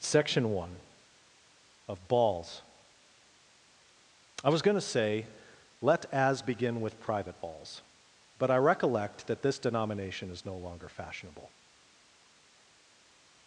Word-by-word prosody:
SECTION 150 -5 +4
one. 90 -3 -4 1.1
Of 95 -3 -11
Balls. 105 -9 +2 1.8
I 140 - +5
was 165 +1 +4
going 205 0 +5
to 180 - -2
say, 110 +1 +1 0.6
let - - +4
as 135 0 +3
begin 120 -2 -2
with 110 +1 -6
private 105 -5 -5
balls; 80 -2 -12 0.6
but 130 0 +2
I 130 - +6
recollect 110 -5 +2
that 115 - -3
this 135 0 +1
denomination 105 -7 -3
is 90 0 -12
no 95 -2 -9
longer 90 -1 -13
fashionable. - - -13
110 Hz, 110 wpm, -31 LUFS, 95-130 Hz, 1.8 s, I